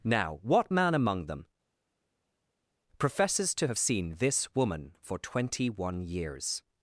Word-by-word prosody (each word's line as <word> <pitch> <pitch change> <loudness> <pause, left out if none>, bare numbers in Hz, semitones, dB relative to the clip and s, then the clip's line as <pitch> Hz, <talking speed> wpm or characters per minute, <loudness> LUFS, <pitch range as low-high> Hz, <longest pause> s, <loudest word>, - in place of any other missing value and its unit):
Now, 105 -10 +1
what 190 - +3
man 180 -3 +4
among 100 - +1
them, - - -9 1.5
professes 190 - +2
to - - +1
have 115 -3 -1
seen 95 - +1
this 135 +5 +2
woman 80 - -1
for - - -7
twenty 125 0 -2
one 90 -4 -5
years? 85 -6 -4
115 Hz, 130 wpm, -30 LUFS, 90-135 Hz, 1.5 s, man